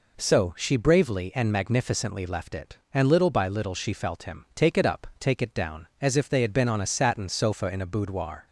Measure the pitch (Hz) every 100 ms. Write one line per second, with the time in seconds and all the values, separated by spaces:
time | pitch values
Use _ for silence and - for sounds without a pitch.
0 | _ - - 143 90 - - 131 143 175
1 | 139 95 92 131 110 104 95 120 - 113
2 | 107 98 90 87 - 82 - - _ 139
3 | 135 170 180 120 95 104 104 90 - 98
4 | 92 85 - 82 - - 156 - 90 87
5 | - - - 131 117 - 82 78 80 _
6 | 139 131 - 135 117 104 120 107 95 -
7 | 123 113 95 - 113 101 95 95 90 107
8 | 101 95 80 76 -